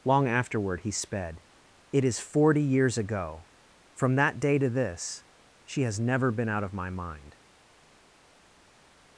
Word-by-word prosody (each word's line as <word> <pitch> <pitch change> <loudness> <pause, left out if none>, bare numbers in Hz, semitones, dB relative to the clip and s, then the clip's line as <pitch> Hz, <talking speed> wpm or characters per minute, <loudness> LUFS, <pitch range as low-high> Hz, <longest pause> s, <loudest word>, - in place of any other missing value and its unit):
Long 135 +1 +4
afterward 110 -7 -1
he 105 - -5
sped: 95 -4 -5 0.5
"It 140 0 +3
is 130 -5 +2
forty 150 0 +4
years 130 -4 +3
ago; 95 -7 -5 0.4
from 130 -1 +1
that 145 +2 +3
day 145 -1 +3
to 140 -1 +2
this 115 -9 -4 0.4
she - - -3
has 115 -5 -1
never 130 +2 +2
been 120 +1 -2
out 105 -1 -1
of 100 - -6
my 95 -2 -6
mind." 85 -5 -11
115 Hz, 145 wpm, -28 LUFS, 95-135 Hz, 0.5 s, Long